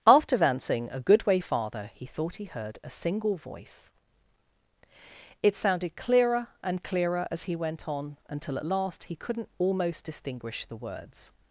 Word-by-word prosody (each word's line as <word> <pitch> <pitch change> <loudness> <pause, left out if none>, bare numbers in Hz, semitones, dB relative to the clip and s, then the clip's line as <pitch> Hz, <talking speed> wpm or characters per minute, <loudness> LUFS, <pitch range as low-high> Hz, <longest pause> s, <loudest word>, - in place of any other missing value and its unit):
After 290 -1 +10
advancing 125 - +2
a 130 - -5
good 205 - +6
way 190 -2 +5
farther, 110 - -3
he 125 - -12
thought 155 +6 -5
he 210 - -8
heard 110 - -8
a - - -11
single 205 +4 0
voice. 165 - -11 1.5
It 205 -1 +6
sounded 180 -5 +1
clearer 240 -1 +4 0.2
and 180 -1 -2
clearer 175 -1 0
as 165 +1 +4
he 175 - -3
went 160 -1 -4
on, 145 -1 -5
until 145 -2 -3
at - - -5
last 190 +1 -2
he 170 - -7
couldn't 230 +6 -6
almost 180 -2 0
distinguish 125 -7 -3
the 115 - -12
words. 110 - -6
170 Hz, 160 wpm, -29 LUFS, 145-195 Hz, 1.5 s, After